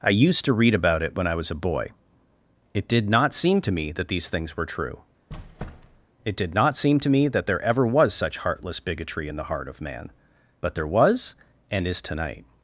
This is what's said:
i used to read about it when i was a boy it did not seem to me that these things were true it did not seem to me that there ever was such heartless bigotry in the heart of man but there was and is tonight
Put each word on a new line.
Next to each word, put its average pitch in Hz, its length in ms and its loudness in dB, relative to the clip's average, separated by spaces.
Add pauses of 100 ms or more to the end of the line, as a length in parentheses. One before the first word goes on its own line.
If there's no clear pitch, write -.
i 104 60 2
used 127 360 4
to 135 80 2
read 117 200 6
about 85 300 2
it 76 120 -6
when 90 120 0
i 82 80 0
was 82 160 -4
a 85 40 -4
boy 78 360 -2 (800)
it 101 140 -4
did 110 220 2
not 117 240 2
seem 185 280 4
to - 100 0
me 78 200 -2
that 85 160 -6
these 90 220 -2
things 80 260 -4
were 85 100 -4
true - 360 -8 (1200)
it 101 120 -4
did 87 180 -4
not 131 220 2
seem 143 240 4
to 147 80 0
me 139 180 4
that 107 200 0
there 92 160 0
ever 120 220 2
was 120 300 2
such - 240 -2
heartless 87 400 -4
bigotry 80 500 -6
in 73 100 -8
the 76 80 -8
heart 67 240 -6
of - 120 -16
man 67 320 -10 (480)
but 85 140 -2
there 80 120 -2
was 135 480 2 (360)
and 92 160 0
is 90 160 -4
tonight 78 420 -6 (180)